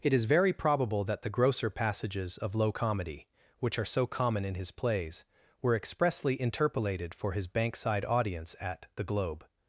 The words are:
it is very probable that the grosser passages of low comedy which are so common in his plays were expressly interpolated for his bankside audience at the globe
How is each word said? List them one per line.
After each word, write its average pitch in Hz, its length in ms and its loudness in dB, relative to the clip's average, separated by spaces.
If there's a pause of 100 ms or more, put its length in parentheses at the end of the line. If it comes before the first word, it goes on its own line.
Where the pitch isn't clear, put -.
it 135 140 4
is 117 100 4
very 170 260 4
probable 131 520 2
that 101 180 -2
the 113 80 -6
grosser 120 400 2
passages 101 720 -2
of 104 160 -4
low 107 160 4
comedy 98 580 -2 (320)
which - 180 -2
are 110 80 -2
so 127 200 2
common 110 400 0
in 95 100 -4
his 92 160 -4
plays 95 540 -2 (360)
were 120 140 4
expressly 143 640 0
interpolated 107 720 0
for 98 200 -4
his 95 140 -2
bankside 113 580 0
audience 101 560 -2
at 92 240 -8 (100)
the 104 80 -6
globe 90 460 -2 (180)